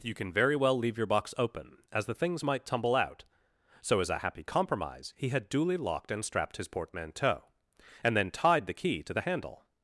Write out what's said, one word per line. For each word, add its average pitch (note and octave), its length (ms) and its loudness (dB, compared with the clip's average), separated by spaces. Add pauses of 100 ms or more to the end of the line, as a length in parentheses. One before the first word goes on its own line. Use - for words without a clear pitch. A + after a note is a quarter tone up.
You A2+ 100 -4
can G2 180 -6
very A#2+ 240 4
well C3 220 4
leave A2+ 200 0
your A2+ 100 0
box G#2 300 2
open, A2+ 400 -4 (140)
as G#2+ 140 -2
the A#2 100 -4
things E3+ 300 -2
might C#3 220 -2
tumble A#2+ 300 0
out. F2 280 0 (580)
So, G#2 200 4
as F2+ 80 0
a E2 100 0
happy F2 240 -6
compromise, E2+ 720 -2
he C3+ 140 -4
had A#2+ 200 -4
duly E3+ 280 0
locked F#2+ 340 -4
and G#2 140 -4
strapped - 320 -4
his F#2 100 -8
portmanteau, E2+ 800 -4 (580)
and A#2 140 4
then G#2 140 2
tied E3 360 4
the F2+ 80 -4
key B2 280 -2
to - 100 -10
the G#2+ 100 -2
handle. - 440 -6 (180)